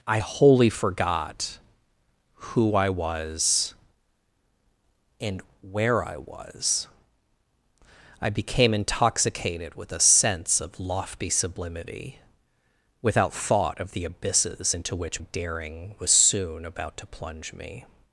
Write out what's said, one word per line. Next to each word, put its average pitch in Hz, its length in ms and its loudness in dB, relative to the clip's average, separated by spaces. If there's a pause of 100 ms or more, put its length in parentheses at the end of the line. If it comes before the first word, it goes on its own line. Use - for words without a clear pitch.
I 110 120 2
wholly 127 500 8
forgot 90 880 -4 (720)
who 110 420 0
I 98 140 4
was, 80 840 -2 (1400)
and 101 220 -6 (200)
where 104 420 0
I 82 140 -8
was. - 720 -6 (1300)
I 113 100 -2
became 110 440 2
intoxicated 101 1000 -2
with - 160 -14
a 85 80 -8
sense - 600 4
of 82 180 -12
lofty 92 500 -4
sublimity, 87 920 -6 (840)
without 104 320 2
thought 95 460 0
of 92 120 -8
the 87 140 -6
abysses - 680 -2
into 87 240 -4
which 85 260 -6
daring 82 800 -8
was - 120 -2
soon 82 540 2
about 85 340 -8
to - 80 -14
plunge - 460 -12
me. - 320 -14 (280)